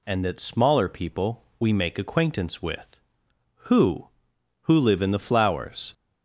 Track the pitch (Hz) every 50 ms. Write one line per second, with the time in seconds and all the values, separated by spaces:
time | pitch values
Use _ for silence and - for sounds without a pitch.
0 | _ - 98 95 92 92 90 - - - - 117 120 139 151 131 98 85 - -
1 | 92 80 - 82 92 107 120 - _ _ _ _ 117 110 107 98 90 85 - -
2 | 98 - - 165 165 160 - 104 90 82 - - - 82 - - - _ - _
3 | _ _ _ _ _ _ _ _ _ _ _ _ - - 247 240 160 98 - -
4 | - _ _ _ _ _ _ _ _ _ _ _ _ - 160 160 135 113 101 87
5 | 98 95 101 101 - - 120 113 110 101 85 69 58 - - - - - - _
6 | _ _ _ _